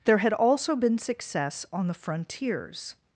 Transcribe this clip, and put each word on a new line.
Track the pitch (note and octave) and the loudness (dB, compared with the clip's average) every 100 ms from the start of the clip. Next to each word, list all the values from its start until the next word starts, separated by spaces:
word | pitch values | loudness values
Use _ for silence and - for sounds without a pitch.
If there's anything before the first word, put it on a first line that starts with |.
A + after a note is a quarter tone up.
There | - G#3+ | 6 4
had | A3 | 4
also | G#3+ A#3 C#4 - | 4 4 4 2
been | C#4+ A#3 A3+ | 2 2 2
success | - A#3+ - E3 C#3+ - - | -2 -6 -6 -4 -4 -6 -8
on | G#3 F3+ | -4 -4
the | |
frontiers. | E3+ - D#3+ E3 - C4 E3 E2+ - - - _ | -4 -6 -6 -6 -6 -4 -4 -6 -14 -16 -18 _